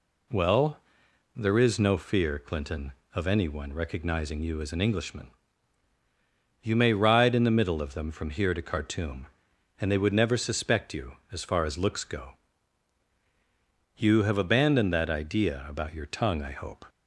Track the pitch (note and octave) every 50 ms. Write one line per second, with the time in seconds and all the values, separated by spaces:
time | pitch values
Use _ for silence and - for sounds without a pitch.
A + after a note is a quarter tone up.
0 | _ _ _ _ _ _ C3 G2 E2+ F2 G#2 B2 D3 D3+ D3 - _ _ _ _
1 | _ _ _ _ _ _ _ B2 G#2+ G2 G2+ A#2 B2+ A#2+ G#2 - G#2 G2+ G2 F2+
2 | - - - G2 E2+ D2+ D2 D2 - - F2 D#2+ D2 - E2 D2 C#2 C#2 - _
3 | _ _ - F#2+ E2+ F#2 G2+ G#2+ F#2 D#2 C#2+ D2 C#2+ C#2+ C#2+ D#2+ E2+ - - E2+
4 | D#2 E2+ E2 D#2+ D#2 D2 D#2 D2+ D#2+ E2 D#2+ D#2 D2+ D2 E2 E2+ F#2+ A#2 G#2 F2
5 | - - - - - - _ _ _ _ _ _ _ _ _ _ _ _ _ _
6 | _ _ _ _ _ _ _ _ _ _ _ _ - A2 A2 A#2 A#2+ A#2 A2 G2
7 | G#2 G#2+ A2+ A#2 B2 B2 A#2 A#2+ A#2+ A#2 A2+ A2+ G#2 F2+ E2 D#2 D2 C#2+ - E2
8 | D2+ D#2 D#2+ - D#2+ D#2 C#2+ F2 G2+ F#2 E2+ E2 - - - D#2 D2+ - - -
9 | E2+ D2 C2 C2 C2 - _ _ _ _ _ _ _ _ _ _ G#2 F#2+ G2+ G2
10 | G2 G#2 G2 G#2+ A#2 A2+ B2 A#2+ - - A2+ - - - A#2+ G#2 - - - D2
11 | C2+ C2 - _ _ _ - E2 - - G2 F2 D#2 D#2 D2+ F2 F#2 G2+ - -
12 | - _ - D2 C2+ C2+ - _ _ _ _ _ _ _ _ _ _ _ _ _
13 | _ _ _ _ _ _ _ _ _ _ _ _ _ _ _ _ _ _ _ -
14 | A2+ G#2 G#2+ A2 G2+ G#2+ G#2 G2+ G2 E2+ A2+ B2 D3 D3+ D3 B2+ G#2+ F#2 E2+ E2
15 | E2 D#2+ D#2+ D2+ D#2 D#2 F#2+ G#2+ G#2 E2+ C#2 C2+ C#2 D2 D2 D2+ D#2 D2 D#2 D#2
16 | D2 - - - A#2 G#2+ F2 D#2 C#2+ C#2 C2+ - - - - _ - - _ _
17 | _